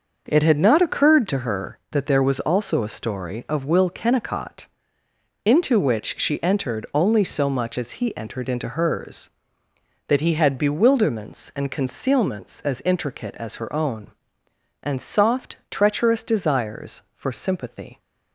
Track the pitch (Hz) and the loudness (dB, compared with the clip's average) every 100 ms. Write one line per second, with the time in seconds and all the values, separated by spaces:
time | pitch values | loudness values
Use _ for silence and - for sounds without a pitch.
0 | _ _ - 151 156 147 185 320 349 - | _ _ 0 2 4 4 6 4 2 4
1 | 294 311 214 135 120 98 95 - _ 143 | 6 6 4 -2 -2 -2 -4 -12 _ -4
2 | 139 135 135 135 - 185 - 143 107 - | 2 2 2 0 0 0 0 -2 -2 -4
3 | 113 98 87 107 - 147 135 175 185 - | -6 -4 -4 -8 -4 -4 2 2 2 0
4 | 233 247 - - - - - _ _ _ | 0 0 -2 -6 -6 -14 -20 _ _ _
5 | _ _ _ _ - 294 - 226 143 110 | _ _ _ _ 4 4 4 2 2 0
6 | - - - 147 175 202 139 110 - 147 | -2 -6 -4 -2 0 0 0 -4 -2 0
7 | 190 226 196 - 139 135 117 - 120 - | 2 2 0 0 0 0 -2 -4 -6 -4
8 | 247 - 113 131 127 123 123 143 170 104 | -4 -4 -8 -6 -4 -4 -4 -2 -2 -2
9 | - - - _ _ _ _ _ _ _ | -6 -10 -10 _ _ _ _ _ _ _
10 | - 143 165 156 151 135 143 151 233 277 | 0 2 2 2 2 2 -2 4 4 4
11 | 180 113 104 110 - - 139 - 131 - | 2 0 -8 -14 -12 -6 -4 -2 -4 -2
12 | - 277 151 104 - - 147 127 175 180 | 0 2 2 -4 -12 -6 -4 -2 0 0
13 | 139 - 104 - 113 - 113 156 156 110 | -2 -6 -10 -8 -10 -6 -4 -2 -2 -4
14 | 104 _ _ _ _ _ _ _ 147 131 | -10 _ _ _ _ _ _ _ -4 -4
15 | - - 214 254 - - _ - 208 - | 0 2 4 2 -6 -16 _ 0 2 2
16 | 233 226 - 220 160 135 107 110 - - | 0 0 0 0 2 0 -2 -8 -10 -12
17 | _ _ 135 120 - 185 - - - - | _ _ -6 -4 -4 -4 -6 -10 -14 -16
18 | _ _ _ | _ _ _